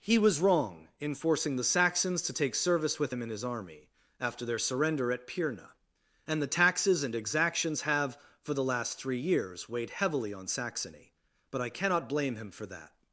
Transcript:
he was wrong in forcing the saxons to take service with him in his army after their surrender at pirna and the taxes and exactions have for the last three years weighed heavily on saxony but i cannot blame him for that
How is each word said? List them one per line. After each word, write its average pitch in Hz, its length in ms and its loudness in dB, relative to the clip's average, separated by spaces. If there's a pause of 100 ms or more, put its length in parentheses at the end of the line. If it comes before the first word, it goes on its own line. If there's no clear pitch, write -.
he 226 140 4
was 202 240 6
wrong 131 460 2 (100)
in 147 160 -4
forcing 143 440 2
the 123 60 0
saxons 180 600 2
to - 100 -4
take 143 220 0
service 156 440 2
with 139 140 0
him 123 100 -4
in 113 100 -4
his 107 120 -4
army 101 460 -6 (320)
after 123 240 -4
their 117 120 0
surrender 131 540 0
at 127 160 -4
pirna 147 440 -6 (540)
and 156 160 -2
the 143 60 0
taxes 175 560 4
and 117 140 -2
exactions 151 640 0
have 147 360 0 (240)
for 151 140 -4
the 135 80 0
last 123 340 -2
three 131 220 -2
years 120 480 0
weighed 117 240 -4
heavily 139 420 -2
on 95 140 -8
saxony 92 680 -8 (360)
but 131 100 -4
i 120 80 -2
cannot 170 400 0
blame 139 280 0
him 107 160 -12
for - 140 -10
that 82 260 -16 (200)